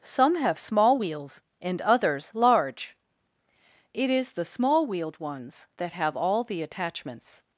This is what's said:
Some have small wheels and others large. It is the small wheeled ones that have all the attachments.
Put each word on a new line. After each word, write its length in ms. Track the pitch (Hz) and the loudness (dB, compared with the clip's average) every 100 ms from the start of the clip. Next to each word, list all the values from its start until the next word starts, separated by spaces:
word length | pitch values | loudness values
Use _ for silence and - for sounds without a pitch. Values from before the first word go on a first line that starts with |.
Some 340 | - - 269 | -6 4 4
have 220 | 349 247 160 | 4 0 -2
small 400 | - 214 220 | -2 4 4
wheels 480 | 269 190 151 139 - _ _ | 4 0 -6 -10 -18 _ _
and 200 | 180 180 | -6 -2
others 500 | - 240 190 139 - | 2 4 4 0 -6
large. 600 | 220 240 226 135 120 - _ _ _ _ _ _ _ _ _ _ | 2 4 4 2 -8 -16 _ _ _ _ _ _ _ _ _ _
It 160 | - 262 | -4 0
is 240 | 262 254 | 0 0
the 120 | - | -6
small 420 | 170 - 254 311 294 | -6 -2 2 2 2
wheeled 320 | 185 160 - | -4 -6 -6
ones 480 | 151 139 123 - - - | -8 -8 -12 -18 -20 -8
that 160 | 175 | -8
have 220 | 165 156 | -2 -2
all 280 | 143 175 214 | 0 0 0
the 200 | 240 180 | -2 -6
attachments. 800 | 151 - 170 - 139 117 - - _ | -6 -6 -8 -6 -12 -14 -18 -20 _